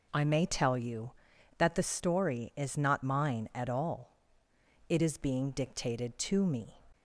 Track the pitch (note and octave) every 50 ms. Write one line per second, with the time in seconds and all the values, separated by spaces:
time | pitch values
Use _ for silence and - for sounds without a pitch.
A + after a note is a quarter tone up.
0 | _ _ - D3 D3 D3+ D3+ D#3 F3+ - - - D3 C3 B2+ B2+ A#2 A#2+ A#2 A2
1 | A2+ B2 - - - _ _ - - _ _ _ E3 E3 - - F3 - - -
2 | - F3+ E3+ F#3 G3 E3 B2+ A#2 A#2 - _ - C#3+ C3 - D3 C#3+ C#3 C#3+ -
3 | - C3 C3+ C#3 D3+ D3+ B2 A2+ A2 - - B2 B2 B2 A#2+ B2+ D#3 E3+ B2 -
4 | B2 - _ _ _ _ _ _ _ _ _ _ _ _ _ _ - _ E3+ D#3+
5 | E3 D#3+ C#3+ - - C#3+ C3 B2+ C3+ C#3 C3 - C3 - - - - B2+ A#2 A2+
6 | B2 A#2+ - - - - G3 G3 G3 F3+ C#3+ A#2 - - - - - - - _